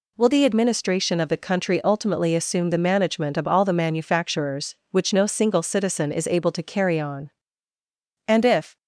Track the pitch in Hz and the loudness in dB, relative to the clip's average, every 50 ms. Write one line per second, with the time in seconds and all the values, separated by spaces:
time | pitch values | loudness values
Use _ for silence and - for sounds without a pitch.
0 | _ _ _ - 233 247 285 285 285 254 202 220 233 240 220 - - 202 185 190 | _ _ _ 0 2 4 4 4 4 4 4 2 2 2 0 -2 -2 -2 -2 0
1 | - - 185 170 165 147 165 - - - 185 180 - - 180 170 - 185 208 208 | 0 -2 0 0 0 -2 -2 -4 -2 -2 -2 -2 0 0 -2 0 2 0 0 0
2 | - 214 175 151 170 165 165 165 - - - 180 175 175 170 170 170 180 190 202 | 0 -2 0 0 0 0 0 0 -2 -2 -2 -2 0 0 0 0 2 2 2 2
3 | 190 160 - - 156 147 143 165 151 151 - 185 202 196 175 170 165 160 160 160 | 0 -2 -2 -4 -4 -2 -2 -4 -2 2 2 2 2 2 0 0 0 0 -2 -4
4 | 156 - 175 165 170 - - 165 147 143 135 139 147 - - _ _ _ - 185 | -2 -2 -2 -2 0 -2 -4 -4 -4 -4 -4 -6 -8 -10 -12 _ _ _ -2 0
5 | 175 - 208 190 202 208 - - 220 214 196 170 165 - - 196 196 185 - - | 0 2 2 2 2 0 0 0 0 2 2 0 -2 0 -2 -2 -2 -2 -2 -2
6 | 156 147 - 165 165 - 175 175 165 175 - - 165 - - 208 190 180 165 156 | -2 -2 -2 -4 -2 0 -2 0 0 0 -2 -2 -10 -6 -2 -2 0 0 0 0
7 | 151 147 139 139 147 143 _ _ _ _ _ _ _ _ _ _ _ _ _ _ | -2 -4 -8 -10 -12 -14 _ _ _ _ _ _ _ _ _ _ _ _ _ _
8 | _ _ _ _ _ - 220 226 226 240 214 160 151 - _ _ _ | _ _ _ _ _ 2 2 4 4 4 2 2 0 -6 _ _ _